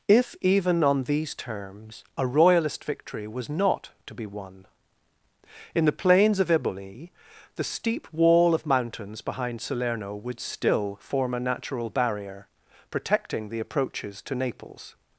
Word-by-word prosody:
If 235 Hz, +5 st, +6 dB
even 185 Hz, -3 st, +3 dB
on 140 Hz, -2 st, +3 dB
these 145 Hz, +3 st, -1 dB
terms 110 Hz, 0 st, -10 dB
a 135 Hz, -, +1 dB
Royalist 160 Hz, +4 st, +4 dB
victory 110 Hz, -7 st, -6 dB
was 120 Hz, +4 st, -7 dB
not 190 Hz, +6 st, 0 dB, 0.2 s
to -, -, -10 dB
be 115 Hz, -, -7 dB
won 95 Hz, -2 st, -11 dB, 1.1 s
in 165 Hz, -, +2 dB
the 150 Hz, -, +5 dB
plains 195 Hz, +5 st, +5 dB
of 190 Hz, -, +2 dB
Eboli, 120 Hz, -, -2 dB, 0.4 s
the -, -, -2 dB
steep 230 Hz, 0 st, -3 dB
wall 170 Hz, +1 st, +6 dB
of 160 Hz, -1 st, 0 dB
mountains 115 Hz, -6 st, -1 dB
behind 120 Hz, -3 st, -5 dB
Salerno 115 Hz, -5 st, -3 dB
would 120 Hz, +3 st, -8 dB
still 100 Hz, -1 st, -1 dB
form 130 Hz, -2 st, -2 dB
a 125 Hz, -, -2 dB
natural 125 Hz, -1 st, -3 dB
barrier, 105 Hz, -6 st, -3 dB, 0.4 s
protecting 110 Hz, -1 st, -2 dB
the 115 Hz, 0 st, -4 dB
approaches 110 Hz, -6 st, -4 dB
to 135 Hz, -, -6 dB
Naples. 130 Hz, -2 st, -6 dB
125 Hz, 140 wpm, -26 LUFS, 110-160 Hz, 1.1 s, If